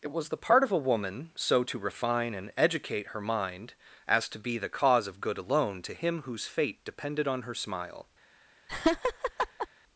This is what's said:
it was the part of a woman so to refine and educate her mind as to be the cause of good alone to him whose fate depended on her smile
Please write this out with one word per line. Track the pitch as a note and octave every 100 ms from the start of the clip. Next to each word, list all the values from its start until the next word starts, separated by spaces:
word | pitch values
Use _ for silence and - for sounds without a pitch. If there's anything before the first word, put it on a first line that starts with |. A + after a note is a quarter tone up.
it | D3
was | D#3+ F3+
the | D3+
part | - B3
of | B3+
a | F#3
woman | C3 A2+ G2 G2+ E3
so | - - C3
to | B2 A#2
refine | G2 - A#2+ A#2+ A#2+
and | G2+ G2 -
educate | E3 D#3+ - G#2+ G2+
her | A2
mind | G2+ A2+ F#2+ F2+ A#2+ - - - -
as | A2+ -
to | A2+
be | A#2 A#2
the | G2
cause | - C#3 B2 G2
of | F#2+
good | A2 G2
alone | F#2 D3+ A#2 F#2+
to | F2
him | G2 E3+ E3+
whose | C3+ A2+ -
fate | - C3+ - -
depended | - C#3+ D3+ C#3+
on | C3
her | A#2+
smile | A#2 - F#2 F2 E2+ - _ _ _ _ _ - - D#4+ E4+ B4 - C5 - - - - _ _